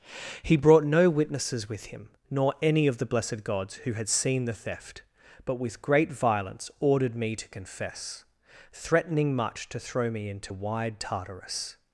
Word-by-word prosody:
He 165 Hz, -, +5 dB
brought 155 Hz, +2 st, +9 dB
no 165 Hz, +5 st, +6 dB
witnesses 140 Hz, -7 st, -1 dB
with 110 Hz, -4 st, -8 dB
him 105 Hz, +2 st, -15 dB, 0.2 s
nor 135 Hz, 0 st, +2 dB
any 155 Hz, -1 st, +4 dB
of 130 Hz, -5 st, +2 dB
the 130 Hz, -, -2 dB
blessed 115 Hz, -1 st, -2 dB
gods 95 Hz, -3 st, -4 dB
who 125 Hz, -, -2 dB
had 110 Hz, -1 st, -6 dB
seen 130 Hz, +3 st, +2 dB
the 115 Hz, -, -3 dB
theft, 105 Hz, -, -10 dB, 0.4 s
but 130 Hz, -, -2 dB
with 120 Hz, -2 st, -7 dB
great 145 Hz, +2 st, +3 dB
violence 105 Hz, -3 st, -1 dB
ordered 135 Hz, -4 st, +3 dB
me 110 Hz, -1 st, -3 dB
to -, -, -8 dB
confess, 95 Hz, -1 st, -9 dB, 0.5 s
threatening 155 Hz, -3 st, +1 dB
much 115 Hz, -4 st, -4 dB
to -, -, -8 dB
throw 120 Hz, -2 st, -2 dB
me 105 Hz, -2 st, -6 dB
into 100 Hz, 0 st, -10 dB
wide 105 Hz, +2 st, -5 dB
Tartarus. 95 Hz, -2 st, -6 dB
120 Hz, 165 wpm, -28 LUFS, 105-145 Hz, 0.5 s, brought